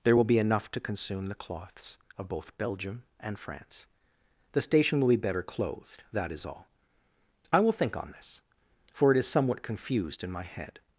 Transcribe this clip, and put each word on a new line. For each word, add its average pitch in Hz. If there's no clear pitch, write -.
There 117
will 120
be 113
enough 107
to -
consume 98
the 98
cloths -
of 95
both 85
Belgium 101
and 104
France. -
The 135
station 151
will 131
be 123
better 95
clothed; -
that 90
is 78
all. -
I 175
will 220
think 131
on -
this, -
for 139
it 131
is 123
somewhat 131
confused 104
in 92
my 90
head. -